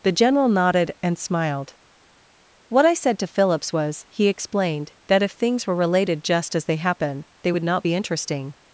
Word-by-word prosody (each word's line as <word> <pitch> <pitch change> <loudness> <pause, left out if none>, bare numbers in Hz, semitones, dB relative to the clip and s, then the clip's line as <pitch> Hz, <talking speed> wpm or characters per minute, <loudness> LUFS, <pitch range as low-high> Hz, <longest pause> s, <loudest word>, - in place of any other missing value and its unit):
The 190 - +3
general 255 +8 +4
nodded 180 -4 +3
and 175 -1 0
smiled. 155 -7 -3 0.9
"What 265 +5 +5
I 335 - +7
said 250 - 0
to 195 - -2
Phillips 175 -4 +1
was," 150 -1 -3
he 205 -1 +1
explained, 180 -6 -2
"that 195 +1 +5
if 200 - -1
things 240 0 -1
were 185 -2 -1
related 175 -2 +1
just 170 -1 0
as 160 - -1
they 160 -1 -1
happen, 155 -5 -3 0.2
they 175 - 0
would 175 -1 -1
not 180 +2 0
be 170 -1 0
interesting. 155 -7 -4
175 Hz, 185 wpm, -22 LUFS, 160-195 Hz, 0.9 s, I